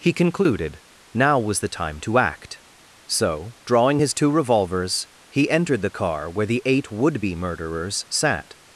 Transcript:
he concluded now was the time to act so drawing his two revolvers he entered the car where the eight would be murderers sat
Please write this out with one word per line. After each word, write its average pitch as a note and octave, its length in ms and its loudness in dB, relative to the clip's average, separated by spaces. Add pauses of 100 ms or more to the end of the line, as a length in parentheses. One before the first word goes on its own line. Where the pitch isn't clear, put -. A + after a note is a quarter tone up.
he E3+ 120 2
concluded C#3 680 0 (320)
now C3+ 260 4
was G#2 200 -2
the G#2 100 -4
time D2+ 300 -6
to A2 180 0
act - 460 -2 (420)
so F2+ 480 -2 (140)
drawing B2 320 4
his C#3+ 160 2
two D3 180 2
revolvers G2 800 0 (200)
he C#3 200 0
entered D#3 320 0
the G2 80 -2
car D#2+ 400 -4
where G2+ 160 -2
the A#2 180 -2
eight C3+ 260 0
would A#2+ 320 -2
be F#2+ 160 -2
murderers E2 720 -6
sat - 500 -4 (200)